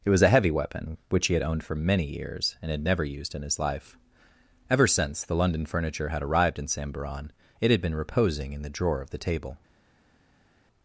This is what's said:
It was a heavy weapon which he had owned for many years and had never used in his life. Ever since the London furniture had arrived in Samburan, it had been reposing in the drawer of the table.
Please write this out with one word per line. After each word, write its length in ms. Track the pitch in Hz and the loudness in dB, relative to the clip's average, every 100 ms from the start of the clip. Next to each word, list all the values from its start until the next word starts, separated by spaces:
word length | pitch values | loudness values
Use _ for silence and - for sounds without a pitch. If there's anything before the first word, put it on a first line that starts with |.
It 60 | 101 | 4
was 120 | 95 | 6
a 80 | 90 | 8
heavy 220 | 127 92 | 6 4
weapon 460 | 76 71 - 80 80 _ | -2 -4 -8 -10 -12 _
which 180 | 92 - | 0 2
he 80 | |
had 80 | 85 | 0
owned 220 | 73 78 | 2 -2
for 120 | - | -4
many 300 | 78 82 98 | -2 2 0
years 520 | 73 - 69 - - - | 0 -6 -8 -6 -6 -6
and 80 | 80 | -4
had 120 | 76 | -2
never 200 | 78 90 | 0 0
used 320 | 76 71 73 | 0 -4 -8
in 80 | 76 | -8
his 160 | 71 - | -6 -2
life. 380 | 76 71 - - _ _ _ _ _ _ _ | -2 -2 -10 -20 _ _ _ _ _ _ _
Ever 160 | 131 127 | 4 4
since 380 | - 73 - | 4 0 -4
the 100 | - | -2
London 300 | 85 90 80 | 2 2 2
furniture 440 | 80 87 80 - 76 | -2 -2 -4 -4 -4
had 140 | 76 | -4
arrived 360 | 71 82 87 73 | 0 2 2 0
in 80 | 73 | -6
Samburan, 640 | - 71 71 71 71 76 _ _ _ | -6 -6 -8 -8 -8 -12 _ _ _
it 100 | 113 | 2
had 100 | 110 | 2
been 140 | 85 | 2
reposing 580 | 78 78 - 107 73 69 | -2 -2 2 2 0 -8
in 80 | 71 | -8
the 80 | 73 | -10
drawer 320 | 71 87 71 | -2 0 0
of 100 | 67 | -4
the 60 | - | -6
table. 400 | - 82 65 67 _ _ _ _ _ _ _ _ _ _ _ _ | -4 -4 -4 -14 _ _ _ _ _ _ _ _ _ _ _ _